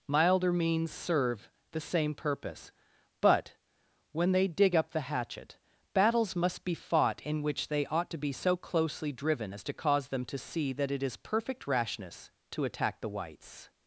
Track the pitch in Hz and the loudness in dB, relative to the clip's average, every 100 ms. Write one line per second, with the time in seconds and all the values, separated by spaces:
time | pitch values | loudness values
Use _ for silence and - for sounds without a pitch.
0 | - 147 170 185 180 175 165 165 165 - | 0 4 4 4 4 2 2 2 -2 -4
1 | - 160 123 117 - _ _ 160 - 170 | 0 2 2 -2 -10 _ _ -8 -2 0
2 | 151 151 151 139 98 80 - _ _ _ | 0 -2 -4 -2 -6 -10 -18 _ _ _
3 | _ _ 202 110 - _ _ _ _ _ | _ _ 4 4 0 _ _ _ _ _
4 | _ 151 175 185 190 156 196 160 - 160 | _ -2 2 2 2 4 4 4 2 -4
5 | 131 143 120 - - - _ _ _ 190 | -2 -2 -4 -10 -14 -20 _ _ _ 2
6 | 214 233 220 175 180 - - 170 - 160 | 4 4 0 0 -2 -2 -6 -6 0 2
7 | 123 107 151 151 147 143 - 147 143 160 | 4 0 -4 -2 -2 -4 -2 -2 0 -2
8 | 175 160 143 135 185 180 - 170 160 - | -4 -4 -4 -2 0 0 0 0 0 -2
9 | 151 131 151 139 101 101 - - 156 143 | -6 -2 -2 0 -2 -6 -8 -2 2 0
10 | 135 131 123 135 - 170 143 127 139 139 | 0 -4 -4 -8 -6 -4 -2 -2 -2 0
11 | 131 - - 220 - 254 - 127 113 - | -4 -6 -4 -2 -2 -8 0 0 0 -6
12 | 92 - - _ _ - 131 - 120 - | -10 -12 -20 _ _ -4 -4 -2 -4 -2
13 | 110 101 85 76 - - - _ | -6 -6 -8 -12 -20 -20 -20 _